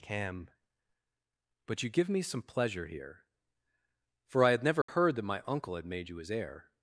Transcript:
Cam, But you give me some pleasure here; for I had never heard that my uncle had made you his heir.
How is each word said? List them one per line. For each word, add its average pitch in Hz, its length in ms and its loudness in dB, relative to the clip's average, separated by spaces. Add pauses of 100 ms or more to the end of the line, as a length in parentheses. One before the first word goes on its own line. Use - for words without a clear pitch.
Cam, 95 480 -4 (1160)
But 113 160 -4
you 123 60 -4
give 175 200 2
me 196 140 0
some 127 200 -6
pleasure 98 440 -2
here; 71 380 -12 (1000)
for 127 200 6
I 123 60 10
had 120 120 2
never 156 300 2
heard 175 240 4
that 110 60 -4
my 101 220 -4
uncle 127 300 -4
had 82 100 -6
made 87 240 -6
you 87 80 -10
his 82 140 -10
heir. 80 400 -6 (120)